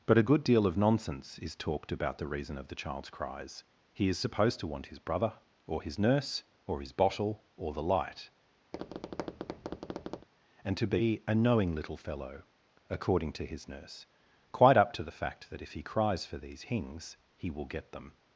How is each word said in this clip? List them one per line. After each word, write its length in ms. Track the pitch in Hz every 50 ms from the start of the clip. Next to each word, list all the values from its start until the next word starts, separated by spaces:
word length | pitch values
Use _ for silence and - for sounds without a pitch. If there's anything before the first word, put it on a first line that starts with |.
| _
But 120 | - 110
a 60 | 113 110
good 200 | 104 143 156 -
deal 220 | - 120 113 104
of 120 | 95 82
nonsense 600 | 98 104 107 113 110 - - 71 67 67 - -
is 180 | - - 80 -
talked 360 | - - 85 76 71 - -
about 260 | 87 69 73 69 67
the 100 | - 85
reason 300 | 71 73 71 69 71 73
of 120 | 67 69 -
the 60 | -
child's 360 | - - 78 69 69 67 -
cries: 520 | - - 73 65 67 71 69 - - - - _ _ _ _ _ _
he 160 | - 101 95
is 80 | 90
supposed 420 | - - 110 - - 104 117 - -
to 80 | -
want 200 | 82 73 69 69
his 100 | - 71
brother, 360 | 69 _ - 80 90 113 107 - - _ _ _ _ _
or 160 | - 80 78 -
his 160 | 82 73 -
nurse, 440 | 101 117 135 143 143 - - - _ _ _ _ _
or 140 | - 85 69
his 120 | 69 65
bottle, 520 | - - 92 98 - - 104 107 107 - _ _ _
or 160 | - 92 78
the 120 | 76 76 76
light, 480 | 87 95 87 71 - - - - - _ _ _ _ _ _ _ _ - - - - - - - - - - - - - - - - - - - - - - - - - - - - - - - _ _ _ _ _ _ - -
and 100 | 98 95 -
to 80 | 120
be 360 | 101 104 90 113 113 107 101 _
'a 80 | - 110
knowing 400 | 110 113 123 120 110 98 87 80
little 220 | 76 76 - 78
fellow,' 480 | - - 87 76 71 69 65 67 69 - _ _ _ _ _ _ _ _ _
according 440 | 90 - - - 95 87 82 76
to 120 | 73 - 76
his 240 | - 78 69 - -
nurse, 380 | 69 69 80 - - - - _ _ _ _ _ _ _ _ _
quite 260 | - - 123 131 135 110
up 120 | 101 -
to 100 | - -
the 160 | 82 76 - -
fact 320 | 80 69 - _ - _
that 100 | - 71
if 120 | 76 -
he 200 | - 80 76 -
cries 320 | - 110 107 107 95 85 -
for 140 | - - 71
these 340 | 71 71 71 73 - -
hings 460 | 123 110 73 65 73 82 - - - _ _ _ _
he 140 | _ - 87
will 160 | 71 76 71
get 260 | 67 80 78 - _
them. 240 | - 69 65 71 - _ _ _ _